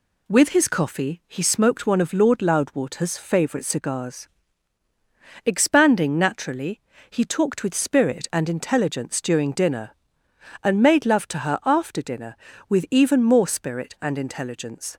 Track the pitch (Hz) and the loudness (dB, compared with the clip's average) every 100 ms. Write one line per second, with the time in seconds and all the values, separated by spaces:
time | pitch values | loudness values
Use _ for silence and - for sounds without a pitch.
0 | _ _ _ 214 285 359 - - 147 - | _ _ _ 4 4 2 0 -2 -4 -4
1 | 139 165 _ - 175 - 220 233 - 190 | -8 -8 _ -4 -2 2 2 2 0 0
2 | 170 190 220 240 185 156 139 143 131 - | 0 2 4 4 2 2 0 -6 -8 -6
3 | 175 - - 190 151 135 - 151 143 131 | -6 -6 -2 0 0 -4 -6 -6 -4 -6
4 | 123 - - _ _ _ _ _ _ _ | -8 -14 -20 _ _ _ _ _ _ _
5 | _ _ - - - 175 - 285 302 208 | _ _ -20 -6 -4 -2 2 6 6 4
6 | 147 151 190 - - 127 147 214 _ _ | 2 2 0 -2 -10 -8 -10 -10 _ _
7 | _ - 233 - 294 - 196 - - 277 | _ -4 -4 0 -2 -2 -6 -6 0 2
8 | 175 - - 170 160 165 - 262 175 - | 0 -2 -6 -4 -2 -4 -2 -2 0 -4
9 | 120 - - 160 147 139 180 123 110 _ | -6 -6 0 0 0 -2 -2 -2 -10 _
10 | _ _ _ _ - - 202 196 262 320 | _ _ _ _ -20 -4 -2 4 4 4
11 | 226 214 - 151 139 147 - 302 330 - | 2 0 -2 -6 -4 -2 0 0 0 -8
12 | 143 120 113 - - - _ 196 - 254 | -8 -10 -12 -16 -20 -20 _ -2 2 2
13 | 269 277 226 247 185 - 143 123 127 - | 4 4 4 4 2 -4 -6 -8 -10 -8
14 | 151 139 135 - 127 120 120 113 - | -6 -4 -6 -8 -10 -10 -14 -12 -14